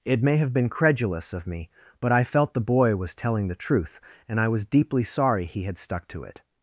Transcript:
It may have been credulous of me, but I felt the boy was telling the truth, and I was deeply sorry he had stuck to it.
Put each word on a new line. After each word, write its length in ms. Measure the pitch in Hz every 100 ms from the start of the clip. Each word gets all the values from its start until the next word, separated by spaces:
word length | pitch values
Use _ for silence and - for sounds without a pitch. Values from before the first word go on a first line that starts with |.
It 200 | - 127
may 140 | 139 151
have 160 | 143
been 160 | 127 123
credulous 640 | - 160 131 110 82 -
of 120 | 92
me, 240 | 87 85 80 _ - _
but 120 | 123
I 120 | 120
felt 300 | 123 147 147
the 80 | 123
boy 340 | 110 123 120
was 200 | 98 90
telling 340 | - 120 110 95
the 60 |
truth, 440 | 87 - 127 76 - - - -
and 100 | 110
I 80 | 113
was 180 | 113
deeply 380 | 101 139 147 131
sorry 420 | 113 - 135 104
he 180 | 87 104
had 140 | 92 90
stuck 300 | - 90 -
to 140 | 85
it. 180 | 53 - _ _